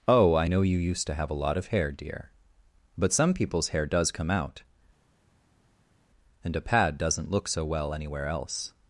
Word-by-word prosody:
Oh, 85 - +7
I 80 +1 +3
know 90 +3 +2
you 95 -1 +2
used 90 0 -2
to - - -3
have 75 0 -4
a 75 - -4
lot 70 +5 -1
of 90 - -4
hair, 95 -10 0
dear; 70 - -12 0.7
but 95 - +1
some 155 - +5
people's 85 - -1
hair 75 -1 -1
does 80 +2 +1
come 80 -1 -6
out, 100 - -2 1.8
and 85 -1 -5
a 80 - -2
pad 95 - +2
doesn't 80 +1 -1
look 100 -3 -1
so 85 -4 -1
well 75 -1 -3
anywhere 75 -2 -7
else... 80 0 -5
80 Hz, 190 wpm, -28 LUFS, 75-90 Hz, 1.8 s, Oh